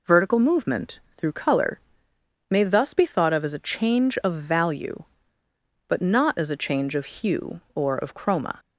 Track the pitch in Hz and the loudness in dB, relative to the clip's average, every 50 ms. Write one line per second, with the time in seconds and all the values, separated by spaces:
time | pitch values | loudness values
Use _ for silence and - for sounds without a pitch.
0 | _ - 175 175 190 - 233 233 233 285 349 320 - 143 127 90 - - - - | _ 6 4 4 6 4 2 2 4 2 2 0 0 -2 -4 -4 -4 -8 -14 -20
1 | _ _ _ - - 156 - - - - 233 165 - - - _ _ _ _ _ | _ _ _ -6 -6 -6 -6 -2 2 2 4 4 2 0 -4 _ _ _ _ _
2 | _ _ _ _ _ _ _ _ _ _ 190 202 208 185 185 208 269 - - - | _ _ _ _ _ _ _ _ _ _ 2 2 2 4 4 2 2 2 2 2
3 | 359 - - 190 165 160 160 156 151 147 147 143 - - - - 220 226 240 247 | 2 2 2 0 2 2 2 0 -2 -4 -6 -6 -8 -8 -4 -2 0 2 2 2
4 | 254 262 - - - 190 170 156 147 147 165 165 165 170 151 - - - - - | 2 0 -2 -2 -2 -2 -2 -4 -2 0 0 2 2 0 -2 -4 -6 -8 -10 -10
5 | 160 _ _ _ _ _ _ _ _ _ _ _ _ _ _ _ _ _ 165 - | -14 _ _ _ _ _ _ _ _ _ _ _ _ _ _ _ _ _ -2 -2
6 | 180 180 208 247 285 320 - - 160 147 147 - - - 143 135 139 139 147 143 | 0 2 2 2 2 0 0 -2 -4 -4 -4 -6 -2 -2 -2 -2 -2 -2 -4 -4
7 | 135 - - - - 208 160 - - - - 170 _ _ _ 160 143 139 135 - | -6 -6 -12 -6 -2 -2 -2 -2 -4 -8 -12 -14 _ _ _ -2 -2 0 -2 -2
8 | 147 143 - - - 208 196 160 127 - - - _ _ _ | -4 -8 -10 -6 -2 -2 -2 -2 -2 -6 -10 -12 _ _ _